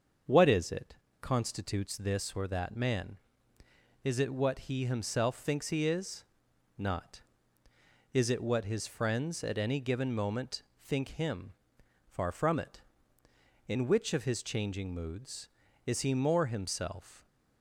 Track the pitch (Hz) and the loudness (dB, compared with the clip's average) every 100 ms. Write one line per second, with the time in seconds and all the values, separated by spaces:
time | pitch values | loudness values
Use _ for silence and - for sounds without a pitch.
0 | _ _ - 143 175 98 82 95 - - | _ _ 4 8 8 6 2 -6 -8 -20
1 | _ _ - - 113 - - 101 98 - | _ _ 0 0 0 -6 -4 -2 -2 -4
2 | 98 98 - 98 95 92 87 107 127 104 | 0 0 -2 -4 -2 -2 -2 -2 0 0
3 | 90 98 _ _ _ _ - - _ _ | -4 -12 _ _ _ _ -20 -20 _ _
4 | 135 123 135 131 135 131 - 131 127 123 | -2 0 0 2 0 0 -4 -2 0 0
5 | 104 127 117 - - 147 - 156 156 175 | 0 2 2 2 -2 -2 0 0 2 0
6 | 190 - _ _ _ _ _ - 101 87 | -4 -12 _ _ _ _ _ -4 -2 -2
7 | - - - _ _ _ _ _ _ _ | -6 -20 -20 _ _ _ _ _ _ _
8 | _ 131 117 127 117 117 104 110 - - | _ 2 2 0 2 0 0 -4 -6 -2
9 | 110 113 156 170 - 107 107 139 127 123 | 0 2 0 -4 -2 0 0 0 0 0
10 | 131 113 101 110 135 - _ _ - 139 | 0 0 0 -2 -4 -10 _ _ -4 -2
11 | 131 - 160 95 95 - _ _ - _ | -2 -2 -2 -2 -8 -18 _ _ -20 _
12 | _ - 90 - 156 156 - - - _ | _ -2 -2 2 0 0 -4 -14 -20 _
13 | _ _ _ _ _ _ - 110 123 214 | _ _ _ _ _ _ -4 -2 2 2
14 | - 156 127 117 - 113 104 95 95 87 | 2 -2 0 -4 -2 -2 -2 -4 -4 -4
15 | 82 90 135 - - _ _ _ - 120 | -6 -8 -10 -14 -16 _ _ _ -4 0
16 | 135 131 139 170 143 110 92 - 87 92 | 2 2 4 2 2 -2 -4 -4 -4 -6
17 | - - _ _ _ _ | -14 -20 _ _ _ _